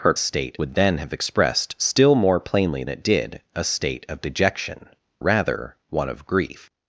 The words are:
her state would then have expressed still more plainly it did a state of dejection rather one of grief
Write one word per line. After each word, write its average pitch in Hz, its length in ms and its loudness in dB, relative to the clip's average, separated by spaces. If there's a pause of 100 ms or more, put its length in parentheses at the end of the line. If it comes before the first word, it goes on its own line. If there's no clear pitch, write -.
her 82 140 4
state - 420 -4
would 69 180 -6
then 92 240 2
have 76 140 -8
expressed - 640 -2
still 139 380 4
more 95 240 4
plainly 82 500 0
it - 160 -10
did 80 340 0 (160)
a 82 80 -4
state - 460 -4
of 76 120 -10
dejection - 640 -2 (300)
rather 78 600 -2 (100)
one 73 220 -4
of 60 160 -10
grief - 440 -2 (180)